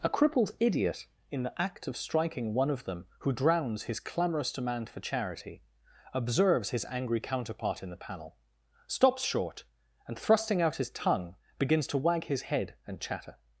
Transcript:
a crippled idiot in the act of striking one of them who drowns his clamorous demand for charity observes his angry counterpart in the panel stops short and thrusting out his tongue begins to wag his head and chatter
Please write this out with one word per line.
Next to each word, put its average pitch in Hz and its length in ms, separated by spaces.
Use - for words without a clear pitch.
a - 60
crippled - 500
idiot 175 460
in 135 140
the 123 180
act - 260
of 123 80
striking 135 600
one 135 160
of 135 140
them 90 200
who 139 120
drowns 131 520
his - 160
clamorous 165 520
demand 120 380
for - 100
charity 92 640
observes 127 600
his 117 140
angry 123 340
counterpart 113 640
in 92 80
the 87 60
panel 82 400
stops - 360
short 92 400
and 117 100
thrusting 214 420
out 160 180
his - 120
tongue 92 460
begins 147 260
to 143 140
wag 170 240
his 135 200
head 120 300
and 95 120
chatter - 380